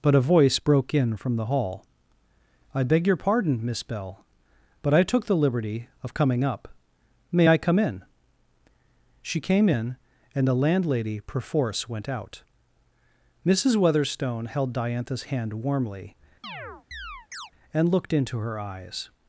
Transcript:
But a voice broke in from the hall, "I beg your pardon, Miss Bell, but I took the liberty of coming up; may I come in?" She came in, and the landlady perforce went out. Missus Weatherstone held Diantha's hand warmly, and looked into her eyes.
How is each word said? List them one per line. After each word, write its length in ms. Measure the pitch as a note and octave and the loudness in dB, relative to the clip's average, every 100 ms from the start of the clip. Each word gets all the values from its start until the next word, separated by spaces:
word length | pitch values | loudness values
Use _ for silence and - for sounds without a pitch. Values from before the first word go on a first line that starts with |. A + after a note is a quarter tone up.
But 140 | D3 | 6
a 60 | C#3 | 4
voice 360 | B2+ F3 C#3 | 6 6 6
broke 400 | - - C#3 B2+ | 4 2 2 2
in 220 | D3 A#2+ A2 | 0 0 -2
from 180 | B2+ | -2
the 120 | A2+ A2 | -2 0
hall, 380 | C#3 G2 F#2 _ _ _ _ _ _ _ _ _ | -2 -2 -6 _ _ _ _ _ _ _ _ _
"I 120 | C3+ | -4
beg 200 | B2+ D#3+ | 2 2
your 120 | F3+ F#3 | 2 0
pardon, 480 | G3 A#3 F3+ A#2+ | 2 2 2 0
Miss 180 | A#2 A2+ | -2 -6
Bell, 420 | - A2 F#2+ F#2+ _ _ _ _ _ _ | -8 -8 -8 -14 _ _ _ _ _ _
but 120 | C#3+ | 2
I 100 | D3+ | 4
took 220 | F#3 B3 | 4 0
the 100 | - | 2
liberty 540 | F3+ C#3+ A#2+ G#2+ A2+ A#2+ _ | 2 2 0 -4 -6 -10 _
of 80 | B2+ | -12
coming 280 | - C#3 B2 | 0 2 2
up; 280 | C#3 G#2+ - - _ _ _ _ _ | 0 -4 -12 -20 _ _ _ _ _
may 160 | F3 E3 | 4 6
I 100 | D#3+ | 6
come 220 | - F3+ | 4 2
in?" 260 | F#3+ F#2 - _ _ _ _ _ _ _ _ _ _ _ | 0 -4 -14 _ _ _ _ _ _ _ _ _ _ _
She 180 | - D#3+ | -6 -6
came 300 | - F#3+ G#3+ | 0 2 4
in, 260 | B2 A#2 B2+ _ _ _ C#3+ | 2 -2 -8 _ _ _ 0
and 100 | C3 | 2
the 80 | |
landlady 680 | B2+ D3 F#3 E3+ B2 A2 G#2+ | 2 2 2 0 -2 -2 -6
perforce 680 | - C3 - D#3+ A#2+ F#2+ - | -6 -8 -2 -2 -2 -4 -8
went 220 | A2+ G#2 | -8 -6
out. 340 | B2+ G2+ - _ _ _ _ _ _ _ _ _ _ E3 | -8 -10 -18 _ _ _ _ _ _ _ _ _ _ 0
Missus 320 | F#3+ C4+ A3 | 2 2 4
Weatherstone 680 | F3 D3+ C#3 - C3 A#2 A2+ | 4 2 -2 -4 -6 -4 -6
held 260 | D3 C3 | -4 -4
Diantha's 500 | B2 A#2+ A#2+ A#2+ B2+ | -2 -4 -4 -6 -8
hand 300 | - C3+ A2 | -6 -6 -4
warmly, 640 | G#2+ B2+ C#3 A#2 G2 F#2 _ _ _ - F#5+ B4 D#4+ _ C6+ C6+ C6+ A5+ - A5 _ _ | -6 -2 -2 -2 -6 -14 _ _ _ -16 -14 -14 -16 _ -14 -12 -14 -16 -18 -18 _ _
and 160 | D#3 E3+ | 0 2
looked 240 | F#3 - | 0 0
into 240 | D#3 B2+ A#2 | -2 -2 -4
her 220 | A2 G#2+ | -6 -8
eyes. 500 | G2+ F#2+ F2+ - - _ | -8 -12 -12 -14 -14 _